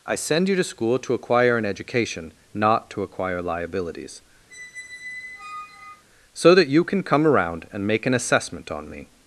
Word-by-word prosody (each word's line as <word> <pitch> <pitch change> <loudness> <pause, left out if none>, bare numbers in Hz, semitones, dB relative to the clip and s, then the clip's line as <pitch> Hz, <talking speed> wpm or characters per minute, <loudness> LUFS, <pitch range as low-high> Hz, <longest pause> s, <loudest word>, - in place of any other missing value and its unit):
I - - -2
send 170 +5 0
you 195 - +2
to 185 - +1
school 120 -6 -2
to 130 - -5
acquire 120 0 +2
an 110 - -3
education, 100 -4 -5 0.2
not 105 +2 +1
to 100 - -7
acquire 95 -2 -6
liabilities, 85 +1 -8 2.1
so 170 +1 +7
that 185 -5 +6
you 160 +5 +3
can 195 +1 -2
come 150 -1 +1
around 85 - +1
and 100 -1 -7
make 110 +3 -1
an 130 - +2
assessment 125 0 -1
on 75 -1 -10
me. 75 -2 -17
110 Hz, 160 wpm, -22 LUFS, 90-140 Hz, 2.1 s, so